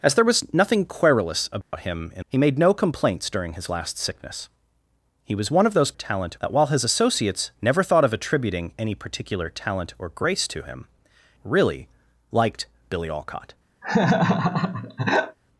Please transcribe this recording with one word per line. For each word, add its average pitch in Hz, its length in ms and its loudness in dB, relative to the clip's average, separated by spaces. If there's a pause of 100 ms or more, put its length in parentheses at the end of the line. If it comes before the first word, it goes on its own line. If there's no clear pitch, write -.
As 147 120 4
there 233 100 6
was - 280 0
nothing 196 320 4
querulous 110 640 2
about - 300 -10
him 82 340 -6
in 90 120 -10
he 131 100 -2
made 139 200 4
no 175 160 6
complaints 139 560 -2
during 87 240 -4
his 90 160 -10
last 85 280 -6
sickness. - 500 -10 (760)
He 104 120 -2
was 104 160 -2
one 190 140 6
of 220 80 0
those 151 180 4
talent 95 480 -6
that - 120 -4
while 143 140 4
his 135 160 0
associates 117 680 0 (100)
never 135 220 2
thought 165 220 4
of 113 80 2
attributing 101 640 -2
any 110 180 -2
particular - 540 -6
talent 95 480 -6
or 90 120 -10
grace - 400 -2
to 73 140 -8
him, 64 240 -14 (580)
really, 101 440 0 (440)
liked 113 340 0 (220)
Billy 85 220 -4
Alcott. - 440 -10 (2000)